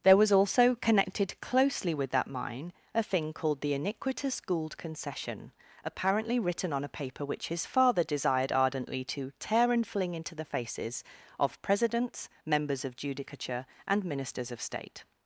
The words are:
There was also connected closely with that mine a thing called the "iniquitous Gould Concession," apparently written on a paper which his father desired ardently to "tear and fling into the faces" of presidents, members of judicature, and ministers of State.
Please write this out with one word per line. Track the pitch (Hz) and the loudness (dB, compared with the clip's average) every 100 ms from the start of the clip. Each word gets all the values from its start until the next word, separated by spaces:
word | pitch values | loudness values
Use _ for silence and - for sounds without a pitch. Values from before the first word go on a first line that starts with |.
There | 190 196 | 8 8
was | 214 | 8
also | 190 196 - 247 | 6 6 4 4
connected | 240 - 208 185 - 190 - | 4 4 4 2 -2 -4 -4
closely | - 254 277 - 180 | 0 2 2 0 -2
with | 151 135 | -2 0
that | 131 - | 0 0
mine | 135 110 117 170 _ _ | -4 -6 -6 -10 _ _
a | 220 | -2
thing | 214 175 156 | 0 -2 -2
called | - 156 143 | -2 -2 0
the | 147 | 0
"iniquitous | 143 160 - 262 262 277 - | 0 -2 -2 -4 -2 -4 -6
Gould | - 170 156 | -2 -2 -2
Concession," | - 160 156 143 147 - 101 113 _ - - | -8 -10 -6 -8 -6 -8 -8 -12 _ -20 -8
apparently | 160 - 185 202 220 247 | -8 -2 0 0 0 0
written | 180 170 175 | 0 -2 -2
on | 143 | -2
a | 139 | -4
paper | - 135 - | -6 -8 -6
which | 143 - - | -6 -6 -4
his | 170 - | -6 0
father | 254 254 196 | 2 4 4
desired | 160 147 139 131 135 | 0 0 2 2 2
ardently | 131 131 131 127 131 | 2 2 0 -4 -6
to | 127 - 131 _ | -6 -6 -8 _
"tear | - 220 240 | 0 2 4
and | 240 | 2
fling | 220 202 180 | 0 -2 -2
into | 170 160 | -4 -8
the | 156 | -8
faces" | 156 135 117 - 107 - - - - - | -4 -4 -4 -6 -6 -8 -14 -20 -18 -2
of | 135 - | -2 0
presidents, | - 202 226 233 240 - - _ - | 0 2 2 2 -2 -4 -16 _ 0
members | 151 147 139 | 0 2 -2
of | 131 | -4
judicature, | 120 143 135 139 139 - 123 131 - | -6 -6 -6 -8 -10 -6 -6 -6 -14
and | - 202 | -2 -2
ministers | 185 139 131 - 120 | 0 -4 -4 -6 -6
of | 120 | -8
State. | - - - - - _ | -8 -8 -10 -16 -20 _